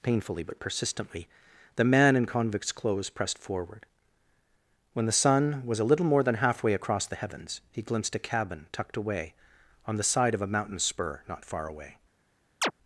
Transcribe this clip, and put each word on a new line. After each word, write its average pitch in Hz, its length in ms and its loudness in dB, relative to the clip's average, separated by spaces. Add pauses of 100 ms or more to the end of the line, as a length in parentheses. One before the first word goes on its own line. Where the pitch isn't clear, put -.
Painfully 101 400 0
but - 160 -10
persistently - 680 -6 (500)
the 117 60 4
man 135 320 8
in 123 100 4
convict's 113 460 -2
clothes 98 380 -2
pressed - 280 -4
forward. - 480 -8 (1080)
When 117 120 0
the 113 80 2
sun 139 520 4
was 113 140 -2
a 110 60 2
little 151 200 4
more 143 160 4
than 127 140 2
halfway 117 380 2
across 101 320 -2
the - 100 -10
heavens - 480 -10 (100)
he 120 100 -8
glimpsed 110 340 -4
a 110 40 -2
cabin 87 520 -4
tucked - 240 -8
away 101 380 -4 (520)
on 110 100 -2
the 104 80 -2
side 120 300 4
of 101 80 -2
a 101 60 -2
mountain 104 320 -4
spur 78 480 -2
not - 180 -10
far 80 220 -6
away. 76 320 -14 (840)